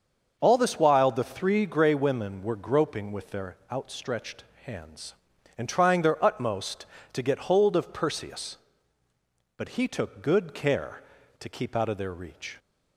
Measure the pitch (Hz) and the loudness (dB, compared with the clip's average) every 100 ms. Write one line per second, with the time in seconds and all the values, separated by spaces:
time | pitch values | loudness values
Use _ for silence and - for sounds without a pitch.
0 | _ _ _ _ 165 - - - 156 139 | _ _ _ _ 4 4 2 4 4 6
1 | 135 127 120 - 185 208 202 147 156 147 | 4 2 -6 -4 0 0 0 2 4 4
2 | 143 127 101 98 101 107 95 143 151 110 | 0 0 -4 -6 -6 -6 0 2 2 -2
3 | 101 101 - 98 92 - _ 127 - - | -6 -8 -8 -8 -8 -12 _ -8 -8 -12
4 | - 113 - - - _ - 98 80 78 | -6 -6 -6 -18 -20 _ -14 -14 -14 -18
5 | - _ _ _ _ - 117 - 180 180 | -18 _ _ _ _ -10 -4 4 4 6
6 | 160 156 214 - 120 98 - - - - | 2 4 2 2 -4 -4 -8 -12 -18 -20
7 | - - 123 131 - 190 208 175 - - | -10 -4 -2 -2 2 4 4 2 -4 -4
8 | 160 - 69 - - - _ _ _ _ | -4 -4 -10 -12 -14 -16 _ _ _ _
9 | _ _ _ _ _ _ 110 - 247 - | _ _ _ _ _ _ -10 -4 -4 -2
10 | 113 - 131 190 170 - 143 120 67 - | -6 -4 2 2 0 -2 0 0 -2 -14
11 | - _ _ _ - - 123 117 110 98 | -20 _ _ _ -16 -8 -4 -2 -2 -2
12 | 95 87 87 - - - _ _ _ | -6 -8 -14 -14 -16 -16 _ _ _